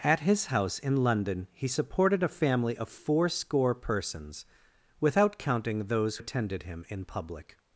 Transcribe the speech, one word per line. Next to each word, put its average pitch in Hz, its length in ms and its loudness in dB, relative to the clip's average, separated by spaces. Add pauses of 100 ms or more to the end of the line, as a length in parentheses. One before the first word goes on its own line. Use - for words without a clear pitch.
At 151 180 4
his 202 260 2
house 101 320 0
in 135 240 0
London 101 500 0
he - 140 -6
supported 185 560 2
a 170 40 0
family 123 500 2
of 113 120 -6
fourscore 151 840 0
persons, 85 720 -6 (540)
without 202 380 2
counting 113 480 -2
those 110 320 0
attended 98 460 -4
him 85 260 -10
in 95 160 -8
public. 82 520 -10 (180)